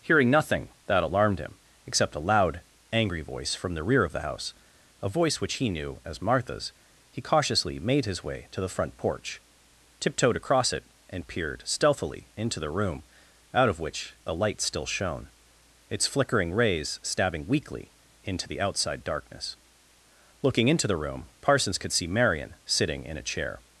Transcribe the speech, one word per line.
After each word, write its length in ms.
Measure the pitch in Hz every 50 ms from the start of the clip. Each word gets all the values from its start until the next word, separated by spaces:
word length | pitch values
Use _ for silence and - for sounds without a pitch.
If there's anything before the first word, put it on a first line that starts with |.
Hearing 300 | _ - 170 151 127 120
nothing 380 | 139 156 147 - 104 78 64 - - _ _
that 160 | - 98 90 85
alarmed 360 | 76 85 101 107 104 98 -
him, 200 | 73 - - _ _ _ _ _ _
except 300 | - 117 - - - -
a 40 | -
loud, 420 | 76 95 107 107 95 82 76 85 - _ _ _ _ _
angry 300 | - 117 113 98 87 80
voice 320 | 71 64 65 62 69 - -
from 220 | - - 92 87
the 80 | 78 76
rear 200 | 98 135 131 95
of 80 | 76
the 100 | - 71
house, 320 | 78 76 64 - - - - - - _ _ - _ _ _ _
a 60 | -
voice 320 | 101 98 165 170 156 - -
which 160 | 101 92 -
he 140 | - 135 110
knew 300 | 90 78 73 71 - - _
as 180 | 85 78 -
Martha's, 520 | 87 104 127 131 - - - 52 - - - _ _ _ _ _ _ _
he 100 | - 131
cautiously 580 | - - - 156 135 - 117 - - 82 69 69
made 260 | 82 113 135 147 127
his 180 | 107 90 - -
way 240 | 76 67 60 62 -
to 100 | - -
the 80 | 95 92
front 280 | - - 90 67 -
porch, 440 | - - 101 67 - - - - - _ _ _ _ _ _ _ _ _ _ _ _
tiptoed 360 | - 175 - - 143 123 104
across 380 | - - - 143 131 123 - -
it, 120 | 67 - _ _ _ _ -
and 180 | - 90 80
peered 340 | - - 92 82 73 64 - -
stealthily 640 | - - - 156 147 143 - 95 76 57 - - - _
into 240 | - 107 117 - -
the 100 | 78 76
room 340 | 76 95 104 95 76 67 - _ - - - - _ _ _ _ -
out 160 | 123 131 117
of 100 | 87 82
which 360 | 82 73 - - - - - _ _
a 80 | - 85
light 280 | 82 107 107 - -
still 240 | - - - 85 67
shone, 440 | - - - 104 90 73 62 58 - _ _ _ _ _ _ _ _ _ _ _ _
its 180 | 113 101 -
flickering 460 | - - 139 127 - - 107 87 82 87
rays 460 | 110 120 107 90 78 73 - - - -
stabbing 420 | - - - 98 92 82 78 73
weakly 460 | 90 135 151 - - - 55 - - _ _ _ _ _ _ _
into 240 | 101 92 87 -
the 140 | - 78 80
outside 420 | 98 98 85 - - - 71 64 60
darkness. 540 | 87 78 73 - - - - - - - _ _ _ _ _ _ _ _ _ _ _ _ _ _ _ _ _
Looking 260 | - 135 - - 113
into 200 | 127 165 165 -
the 100 | 107 95
room, 300 | 78 76 71 65 65 - - _ _
Parsons 360 | - - 143 131 - 107 92
could 140 | - - 95
see 160 | - - 92
Marion 480 | 82 92 117 123 110 85 76 64 52 - - _
sitting 380 | - - - 110 82 71 67 62
in 140 | - 78
a 40 | 71
chair. 400 | - - - 87 73 58 50 - - _ _ _